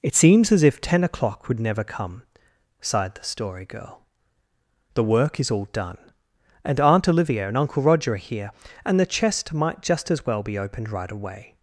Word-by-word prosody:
"It 145 - -2
seems 205 +7 +8
as 200 -7 +6
if 145 0 +5
ten 175 +5 +2
o'clock 120 - -3
would 125 -3 -2
never 110 -1 -2
come," 105 +1 -10 0.6
sighed 95 0 -2
the - - -20
Story 95 -4 -7
Girl. - - -16 0.9
"The 115 - +2
work 120 +8 +1
is 130 - -1
all 100 -2 -3
done, 95 -5 -7 0.6
and 145 0 -2
Aunt 150 +6 +5
Olivia 140 - +1
and 120 - -4
Uncle 145 0 -1
Roger 155 -5 +3
are 95 -4 -7
here, 105 -1 -9 0.3
and 190 -1 +2
the 185 - +3
chest 225 -4 -1
might 155 +1 -3
just 175 +1 -1
as 165 -5 -2
well 115 -4 -2
be 105 0 -7
opened 100 +3 -7
right 95 -2 -8
away." 100 -3 -13
125 Hz, 190 wpm, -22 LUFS, 105-160 Hz, 0.9 s, seems